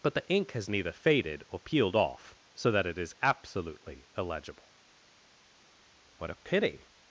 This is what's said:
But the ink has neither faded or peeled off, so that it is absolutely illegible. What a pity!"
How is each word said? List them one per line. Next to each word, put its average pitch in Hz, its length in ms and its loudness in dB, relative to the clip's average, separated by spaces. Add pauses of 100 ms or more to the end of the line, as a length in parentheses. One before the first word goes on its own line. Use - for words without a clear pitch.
But 147 140 0
the - 140 -2
ink 196 220 0
has 107 180 -4
neither 98 220 0
faded 85 580 2
or 92 100 -8
peeled 107 360 2
off, 78 420 0 (160)
so - 180 0
that 101 140 2
it 85 120 -4
is 87 240 -6
absolutely 82 880 -4 (100)
illegible. 80 520 -8 (1500)
What 82 140 -8
a - 40 -10
pity!" - 500 -2 (240)